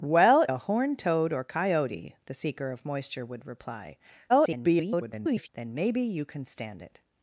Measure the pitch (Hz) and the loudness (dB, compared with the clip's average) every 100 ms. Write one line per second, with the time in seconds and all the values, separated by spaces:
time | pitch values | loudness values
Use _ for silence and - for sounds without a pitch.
0 | 147 165 196 285 320 131 - 220 277 285 | 4 6 8 6 4 0 -2 -2 0 -2
1 | 180 165 160 143 131 160 190 160 131 90 | 0 2 2 -2 -4 -2 0 2 0 -6
2 | - _ - 135 156 - 135 123 147 143 | -12 _ -14 -6 -6 -4 -8 -6 -6 -6
3 | 135 - 120 123 135 120 - 113 80 - | -6 -10 -10 -12 -14 -14 -12 -12 -14 -18
4 | _ - _ 262 311 127 123 170 175 247 | _ -20 _ 4 4 2 4 4 2 -4
5 | 113 107 107 240 - - 117 123 202 240 | -4 -4 -2 -2 -4 -12 -8 -2 -2 0
6 | 247 175 147 147 131 - 110 95 - - | -2 -4 -6 -8 -12 -10 -12 -12 -18 -20
7 | _ _ | _ _